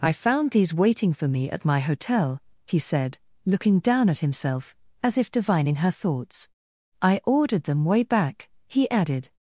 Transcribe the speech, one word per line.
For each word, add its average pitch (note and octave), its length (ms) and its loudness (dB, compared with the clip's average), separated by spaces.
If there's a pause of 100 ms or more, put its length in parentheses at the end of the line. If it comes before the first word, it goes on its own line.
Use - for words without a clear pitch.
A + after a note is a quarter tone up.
"I E3 100 2
found C#4 380 0
these F#3 220 2
waiting F#3+ 400 2
for D3 140 -4
me C3 220 -2
at - 160 -8
my C#3+ 140 2
hotel," D3 600 -2 (260)
he E3+ 140 -2
said, C3 380 -2 (280)
looking F#3+ 340 2
down A#3+ 300 2
at D#3 100 -2
himself, C#3 560 -4 (280)
as B3 140 0
if B3+ 140 -2
divining E3 440 0
her E3+ 160 0
thoughts. - 580 -6 (540)
"I F#3+ 220 2
ordered C4 400 0
them D3 200 0
way G#3 200 2
back," F#3+ 440 -2 (200)
he C4+ 220 0
added. D3 400 -2 (180)